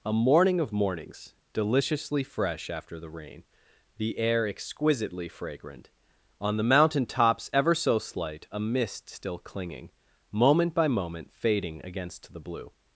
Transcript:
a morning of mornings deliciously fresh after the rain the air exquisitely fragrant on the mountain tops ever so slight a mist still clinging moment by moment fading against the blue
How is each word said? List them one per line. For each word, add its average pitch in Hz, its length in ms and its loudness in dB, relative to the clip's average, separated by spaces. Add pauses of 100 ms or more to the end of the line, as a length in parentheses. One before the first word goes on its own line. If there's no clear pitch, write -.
a 107 100 -2
morning 160 460 4
of 131 140 -2
mornings 95 640 -2 (180)
deliciously 135 680 0
fresh 90 480 -4
after 82 280 -8
the 80 120 -10
rain 78 320 -12 (560)
the 110 180 -4
air 113 300 0
exquisitely 101 840 -2
fragrant 73 640 -12 (480)
on 104 180 0
the 107 60 0
mountain 139 420 6
tops 117 480 2
ever 143 220 4
so 120 240 2
slight 80 520 -6
a 104 80 -4
mist 113 520 -2
still 90 260 -8
clinging 82 540 -8 (400)
moment 151 420 4
by 165 140 2
moment 87 440 -2
fading 87 520 -2
against 90 500 -10
the 87 60 -10
blue 76 320 -10 (240)